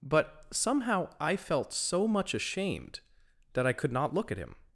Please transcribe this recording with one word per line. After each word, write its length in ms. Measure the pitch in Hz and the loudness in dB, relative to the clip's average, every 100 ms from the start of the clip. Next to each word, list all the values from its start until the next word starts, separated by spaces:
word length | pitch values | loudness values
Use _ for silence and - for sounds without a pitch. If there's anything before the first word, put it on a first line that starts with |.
But 440 | 139 156 139 - - | 4 4 4 -8 -8
somehow 600 | - 220 277 240 196 156 - | -2 2 2 2 0 0 -4
I 160 | 156 | -2
felt 380 | 190 - 147 104 | -2 0 0 0
so 340 | - - 175 220 | -4 0 2 4
much 260 | 208 185 | 2 0
ashamed 680 | - - - 190 82 64 - _ - - _ - | -2 -2 -2 -2 -4 -8 -16 _ -20 -20 _ -6
that 140 | - 127 | 0 2
I 60 | |
could 180 | 123 120 | 2 0
not 220 | 123 143 | 0 0
look 180 | 165 233 | -2 -2
at 60 | 92 | -6
him. 180 | 73 - - | -8 -14 -20